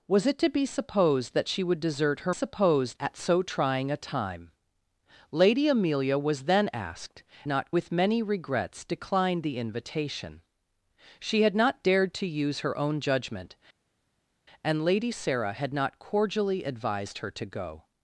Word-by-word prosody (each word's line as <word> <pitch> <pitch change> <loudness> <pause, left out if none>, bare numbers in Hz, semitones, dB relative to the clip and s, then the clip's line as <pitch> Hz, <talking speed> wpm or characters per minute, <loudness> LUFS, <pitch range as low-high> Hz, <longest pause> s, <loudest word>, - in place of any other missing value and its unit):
Was 200 +5 +4
it 280 0 +2
to 335 - +4
be 280 -2 +1
supposed 170 - +1
that - - +1
she 190 - 0
would 180 -2 0
desert 150 -2 0
her 180 - 0
supposed 170 - +1
at 140 - -4
so 180 0 +2
trying 135 -6 -1
a 145 - -1
time? 90 - -6 0.8
Lady 210 - +5
Amelia 145 - +2
was 145 -2 -1
then 200 +6 +4
asked, 95 -8 -9 0.2
not 135 +1 -2
with 175 0 0
many 195 +7 +3
regrets 165 - -3
declined 180 +1 0
the 150 -5 -4
invitation. 120 - -6 0.8
She 215 -1 +2
had 215 -2 +4
not 230 +5 +3
dared 190 0 +4
to 200 - -3
use 145 -4 -2
her - - -2
own 150 +1 -1
judgment, 125 -9 -3 1.1
and 155 +1 0
Lady 210 +7 +2
Sarah 120 - -2
had 140 +3 -5
not 135 -1 -2
cordially 205 - 0
advised 110 -6 -5
her - - -7
to - - -7
go. 80 +1 -10
155 Hz, 155 wpm, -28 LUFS, 135-195 Hz, 1.1 s, Lady